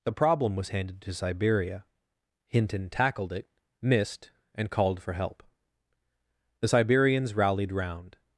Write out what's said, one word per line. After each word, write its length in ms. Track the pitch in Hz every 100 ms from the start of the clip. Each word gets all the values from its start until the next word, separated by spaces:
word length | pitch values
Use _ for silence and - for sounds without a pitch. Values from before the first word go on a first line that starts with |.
The 80 | -
problem 440 | 110 151 160 117
was 140 | 95 92
handed 320 | 98 95 95
to 120 | -
Siberia. 720 | 87 92 90 107 107 90 98 _ _ _ _ _ _ _
Hinton 420 | 117 107 101 92
tackled 420 | - 131 117 92
it, 160 | 87 - _ _ _
missed, 500 | 120 120 101 - - _ _
and 160 | - 107
called 300 | - 95 92
for 120 | -
help. 300 | 90 90 - - _ _ _ _ _ _ _ _ _ _ _
The 60 |
Siberians 720 | 113 123 110 131 135 131 127
rallied 380 | 104 98 98 98
round. 440 | 95 90 85 90 - _